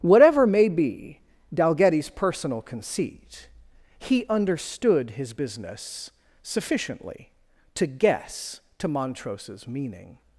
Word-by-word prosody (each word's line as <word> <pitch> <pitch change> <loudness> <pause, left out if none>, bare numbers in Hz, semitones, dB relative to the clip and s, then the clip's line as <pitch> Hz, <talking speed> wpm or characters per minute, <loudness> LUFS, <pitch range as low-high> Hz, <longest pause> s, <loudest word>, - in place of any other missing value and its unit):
Whatever 265 - +9
may 210 +1 +6
be 175 -5 -3 0.3
Dalgetty's 165 -2 +3
personal 180 - -3
conceit, 110 - -8 0.5
he 255 -4 0
understood 195 - +1
his 125 +1 -9
business 125 -1 -9 0.3
sufficiently - - -5 0.4
to 185 - 0
guess 130 -3 -1 0.2
to - - -3
Montrose's 125 -6 -7
meaning. 115 -10 -10
150 Hz, 90 wpm, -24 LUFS, 120-200 Hz, 0.5 s, Whatever